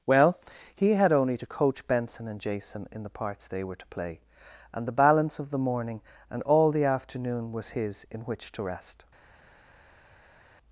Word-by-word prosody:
Well, 140 +7 +7 0.3
he 200 +2 +4
had 195 -3 +5
only 130 -4 +4
to - - -10
coach 140 -2 0
Benson 120 -2 -1
and 105 -2 -9
Jason 100 0 -5
in 110 - -11
the 105 - -10
parts 100 0 -6
they 95 0 -6
were 95 -1 -8
to - - -18
play, 85 -4 -8 0.5
and 115 +1 -6
the 125 +1 -4
balance 150 +2 +6
of 145 -1 -8
the 140 -2 -1
morning 120 -4 -3 0.3
and 120 - -6
all 155 +2 +6
the 150 -1 +2
afternoon 125 -3 -2
was 115 +2 -3
his 105 -4 -3
in 110 - -11
which 115 -2 -6
to - - -5
rest. - - -7
120 Hz, 180 wpm, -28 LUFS, 110-140 Hz, 0.5 s, Well